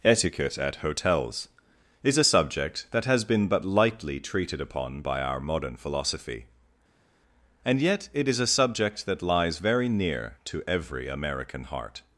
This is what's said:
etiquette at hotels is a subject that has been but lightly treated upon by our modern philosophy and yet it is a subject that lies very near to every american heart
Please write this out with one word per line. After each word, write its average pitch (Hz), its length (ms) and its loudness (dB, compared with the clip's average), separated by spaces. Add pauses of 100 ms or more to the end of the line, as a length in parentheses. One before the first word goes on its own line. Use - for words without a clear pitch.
etiquette 87 540 2
at 69 200 -2
hotels 73 680 0 (540)
is 135 160 2
a 151 60 4
subject 78 720 2
that 113 120 0
has 123 220 2
been 107 240 4
but 87 160 2
lightly 98 520 2
treated 85 440 -4
upon 67 400 -6
by 67 200 -2
our 65 200 -4
modern 71 340 -2
philosophy 71 720 -6 (1200)
and 131 160 2
yet 190 320 0
it 139 160 0
is 120 100 0
a 123 80 2
subject 113 600 0
that 95 160 -2
lies 87 340 4
very 117 340 0
near 80 460 0 (100)
to - 220 -8
every 71 400 -2
american 67 560 -6
heart 62 400 -10 (160)